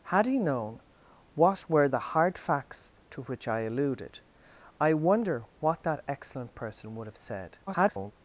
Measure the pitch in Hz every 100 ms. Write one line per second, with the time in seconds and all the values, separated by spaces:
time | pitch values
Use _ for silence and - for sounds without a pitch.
0 | - 185 226 269 175 127 107 113 _ _
1 | - - _ - 170 196 - 156 143 127
2 | - 160 175 - - 143 - - - -
3 | _ - 131 123 - 113 110 120 143 127
4 | - - _ _ - - - _ 156 156
5 | 165 214 208 127 113 _ 156 170 165 151
6 | - 143 - 135 120 - 113 - 110 113
7 | 110 - - 101 87 - - 180 202 196
8 | 196 _